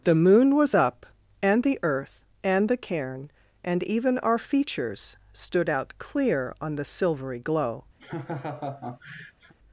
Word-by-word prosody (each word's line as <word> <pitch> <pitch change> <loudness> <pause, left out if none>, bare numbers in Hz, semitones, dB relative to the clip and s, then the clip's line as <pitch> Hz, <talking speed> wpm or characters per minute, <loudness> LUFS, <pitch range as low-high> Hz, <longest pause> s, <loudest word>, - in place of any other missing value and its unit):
The 170 -3 +5
moon 210 - +7
was 295 -6 +4
up, 125 -10 +3 0.4
and 200 +4 +4
the 275 0 +1
earth 140 -5 -3 0.2
and 195 +3 +2
the 250 - +2
cairn 140 - -7 0.3
and 175 0 -1
even 250 +6 0
our 230 +1 +2
features 280 +4 -3 0.2
stood 175 -1 -2
out 135 -4 -1
clear 240 - -1
on 155 0 -6
the 145 -1 -5
silvery 135 -9 -3
glow. 145 -4 -2
175 Hz, 130 wpm, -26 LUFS, 145-230 Hz, 0.4 s, moon